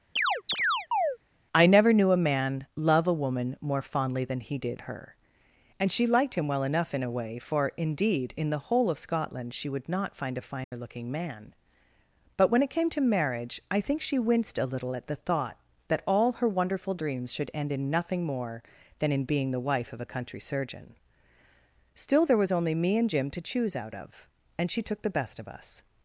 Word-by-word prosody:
I 165 +1 +9
never 205 +5 +9
knew 195 -4 +6
a - - +7
man 135 -4 0
love 160 +2 +4
a 175 - +4
woman 130 -3 -2
more 140 -2 -2
fondly 130 -2 -2
than 130 0 -4
he 130 +4 -6
did 120 -2 -5
her, - - -12 0.6
and 195 0 +2
she 240 +6 +4
liked 245 +3 +3
him 155 -5 -1
well 140 -1 0
enough 160 +5 -1
in 135 -2 -2
a 125 - -4
way 120 -1 -5
for, 140 +1 -1
indeed, 160 - 0
in 155 -1 -2
the 150 -2 -3
whole 240 -3 +3
of 155 - -2
Scotland 130 -7 -4
she 145 - -4
would 140 0 -6
not 190 +3 -3
find 130 -2 -5
a 125 - -8
finer 130 -2 -8
looking 120 0 -9
man 140 -8 -7 0.8
but 190 -1 +5
when 240 +3 +5
it 280 - +1
came 330 +4 0
to 305 - -1
marriage, 145 - 0
I 200 +2 +2
think 285 +9 -2
she 275 - +1
winced 235 -2 +2
a - - +1
little 130 -1 -5
at 125 - -8
the 150 0 -4
thought 150 -4 -2 0.3
that - - 0
all 215 +6 +4
her 240 0 +1
wonderful 190 -1 -1
dreams 135 -8 -3
should 145 - -2
end 145 -1 -3
in 135 0 -3
nothing 170 +3 -1
more 120 -5 -5 0.4
than 150 - +1
in 135 -1 0
being 135 -1 0
the 125 - -2
wife 130 -3 -2
of 115 - -9
a 120 - -11
country 125 -2 -7
surgeon. 135 -3 -4 1.0
Still 300 +4 +4
there 255 - +5
was 195 -3 +2
only 170 -3 +1
me 180 +6 +2
and 230 0 +3
Jim 140 -7 0
to 175 - -4
choose 225 +3 -1
out 110 +1 -7
of, - - -15 0.3
and 175 +1 0
she 230 - 0
took 210 -1 -5
the 215 - -1
best 145 - -2
of - - -12
us. - - -7
150 Hz, 205 wpm, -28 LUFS, 130-195 Hz, 1.0 s, I